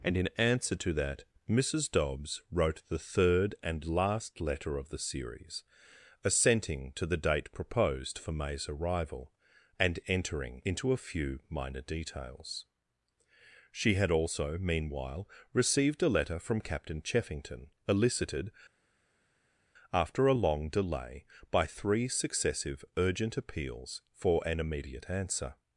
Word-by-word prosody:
And 90 - +2
in 90 +1 +2
answer 120 +2 +4
to - - -1
that, 70 -1 -2 0.2
Missus 135 +6 +3
Dobbs 70 +2 0
wrote 80 0 +1
the - - -3
third 90 +2 +4
and 80 -2 -4
last 95 +7 0
letter 75 -3 -2
of 70 - -8
the - - -8
series, 60 -3 -6 0.6
assenting 75 - +5
to 95 - -3
the 90 +1 0
date - - +1
proposed 65 0 0
for - - -7
May's 70 -2 -4
arrival, 85 +2 -3 0.5
and 90 -3 +3
entering 75 -9 -2
into 95 +8 +1
a 130 - +2
few 70 - -5
minor 65 0 -6
details. 80 +4 -8 1.1
She 110 - +4
had 95 -2 +3
also, 80 -1 +1
meanwhile, 80 -1 -3 0.3
received 140 +5 +4
a 170 - +6
letter 85 - +1
from 115 +1 -1
Captain 80 -6 -6
Cheffington, 75 - -3 0.2
elicited, 110 +5 +2 1.4
after 135 +1 +3
a 135 - +8
long 80 - +2
delay, 70 -9 -3 0.3
by - - +5
three 105 +4 0
successive 70 - 0
urgent 95 +5 +1
appeals 70 -6 -6
for - - +2
an 80 0 0
immediate 80 -3 -6
answer. 95 0 -2
85 Hz, 130 wpm, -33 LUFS, 75-100 Hz, 1.4 s, a